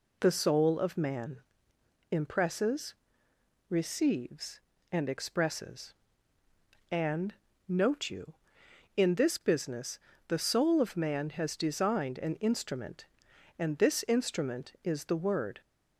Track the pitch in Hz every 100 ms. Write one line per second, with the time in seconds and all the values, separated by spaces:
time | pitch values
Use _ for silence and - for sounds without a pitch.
0 | _ _ 190 170 170 151 160 160 180 -
1 | 147 135 117 127 _ _ _ _ _ _
2 | _ 165 147 - 170 - 214 285 - -
3 | _ _ _ _ _ _ _ 170 160 -
4 | 302 156 120 151 - - _ _ _ 175
5 | 139 135 - - 160 - - 117 - _
6 | _ _ _ _ _ _ _ _ _ 170
7 | 160 156 196 - _ _ - 180 208 294
8 | - 95 - - _ _ - - _ -
9 | 185 175 320 - - 156 - 120 123 -
10 | _ _ - 160 - 226 311 330 233 175
11 | 156 143 151 - 156 - 160 147 190 226
12 | 135 131 160 156 214 233 - 131 107 -
13 | - _ _ - - - 165 147 247 -
14 | - 240 - - 135 123 - _ 180 147
15 | - 170 190 185 104 - _ _ _